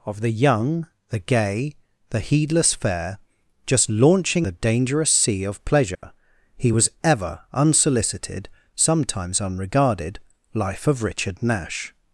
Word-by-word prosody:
Of 105 0 -9
the 115 0 -1
young, 140 +6 +1 0.2
the 115 - -5
gay, 115 +5 -2 0.3
the 115 -4 -3
heedless 155 +5 +2
fair, 95 -3 -5 0.5
Just - - +4
launching 165 - +3
the 95 - -2
dangerous 125 - 0
sea 95 -6 +4
of 100 0 -8
pleasure, 130 -12 -1 0.5
He 120 -2 +1
was 115 0 +4
ever, 95 - 0
unsolicited 140 - +2 0.2
(sometimes 110 - +1
unregarded) 95 +5 -2 0.4
LIFE 95 +2 -5
OF 130 -7 +1
RICHARD 100 -1 -5
NASH. 115 -9 -4
115 Hz, 125 wpm, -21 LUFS, 100-145 Hz, 0.5 s, Just